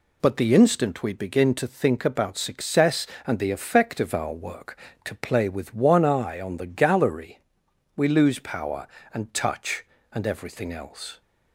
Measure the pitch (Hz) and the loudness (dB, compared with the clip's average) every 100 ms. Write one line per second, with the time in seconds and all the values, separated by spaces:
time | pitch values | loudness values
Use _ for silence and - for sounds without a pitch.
0 | _ _ 143 - 117 147 233 - 113 - | _ _ 0 2 4 6 6 4 -4 -2
1 | 110 95 98 135 135 123 123 - 139 120 | -8 -6 -2 2 2 2 -6 -2 0 2
2 | 147 127 98 - - - - 170 156 - | -2 -2 -4 -6 -10 -10 -2 2 2 0
3 | - - - 104 98 95 - 233 233 - | -10 -12 -6 -2 -2 -4 2 2 2 -4
4 | 101 85 78 82 90 87 - - - _ | -4 -4 -6 -8 -10 -12 -16 -18 -20 _
5 | - 107 - 123 101 95 90 110 135 175 | -14 -12 -2 0 0 -4 -8 0 4 4
6 | 151 139 110 82 95 87 90 85 147 190 | 4 0 -2 -8 -8 -8 -10 2 4 4
7 | 127 80 78 - _ _ _ _ _ - | 2 0 -12 -20 _ _ _ _ _ -2
8 | 143 151 147 127 - 90 73 71 - - | 2 4 4 2 -8 -8 -6 -8 -10 -20
9 | - 117 107 - - - - - - _ | -10 -8 -6 -2 -2 -2 -8 -10 -10 _
10 | _ 113 104 92 87 - 90 82 71 - | _ -6 -6 -6 -10 -10 -10 -10 -12 -14
11 | - - _ _ _ | -16 -16 _ _ _